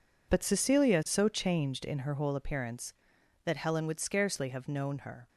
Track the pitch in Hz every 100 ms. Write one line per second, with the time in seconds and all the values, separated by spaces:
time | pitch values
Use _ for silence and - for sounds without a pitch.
0 | _ _ _ 185 - 196 - 277 277 175
1 | - - 214 - 190 170 139 127 - 143
2 | 131 139 147 139 - 143 120 120 - _
3 | _ _ _ _ 175 147 160 160 156 156
4 | - 202 202 - 135 131 127 143 139 139
5 | 113 123 120